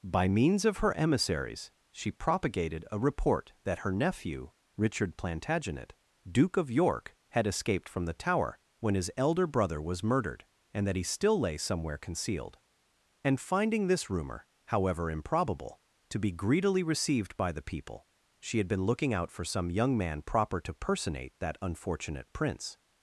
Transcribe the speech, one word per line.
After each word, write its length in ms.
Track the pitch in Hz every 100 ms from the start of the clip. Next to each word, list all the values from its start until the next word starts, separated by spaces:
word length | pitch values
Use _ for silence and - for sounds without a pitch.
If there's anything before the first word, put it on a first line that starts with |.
By 240 | 95 90
means 380 | 92 104 143 202
of 140 | 220 190
her 180 | 214
emissaries, 760 | - 160 135 - 78 62 55 - _ _
she 180 | - 107
propagated 760 | - - 185 147 95 82 80 -
a 100 | 104
report 520 | 135 - 151 92 - _
that 140 | 98 90
her 120 | 101
nephew, 600 | 95 160 - 90 67 64 _ _ -
Richard 400 | 110 - 95 -
Plantagenet, 760 | 90 80 - 165 104 69 - - _ _ 95
duke 260 | 101 185
of 160 | - 147
York, 460 | 120 175 64 - _ _
had 140 | 120
escaped 440 | 104 - - 95 -
from 160 | 95
the 80 | 85
Tower 460 | 82 175 175 67 - _ _
when 160 | 113
his 160 | 98 87 -
elder 280 | 139 170
brother 360 | 175 131 98 78
was 200 | 78 90
murdered, 440 | 110 131 98 58 - _ _
and 140 | 107 101
that 80 |
he 80 | 92
still 340 | 90 - 202 214
lay 200 | 101 78
somewhere 400 | - 90 80 73
concealed: 600 | - 82 - 87 50 - _ _ _ _ _ _
and 160 | 139 135
finding 480 | - 185 220 220 190
this 200 | 180 -
rumor, 380 | 90 69 57 _ _ -
however 440 | 110 95 85 82
improbable, 680 | 80 - 160 180 73 65 - _ _ _
to 100 | 110
be 120 | 101
greedily 500 | 87 98 160 196 185
received 540 | 165 156 - 131 95
by 160 | - 90
the 100 | 76
people, 460 | - 76 - - _ _ _ _
she 200 | - 113
had 100 | 90
been 160 | 98
looking 280 | 95 123 147
out 180 | 98 85
for 120 | -
some 260 | 87 101 87
young 280 | 92 127 123
man 240 | 87 76
proper 400 | - 117 107 90
to 120 | -
personate 640 | - - 196 - 69 64 _
that 180 | 80 78
unfortunate 680 | 95 82 - 80 - 71 62
prince. 460 | - 151 - - - _ _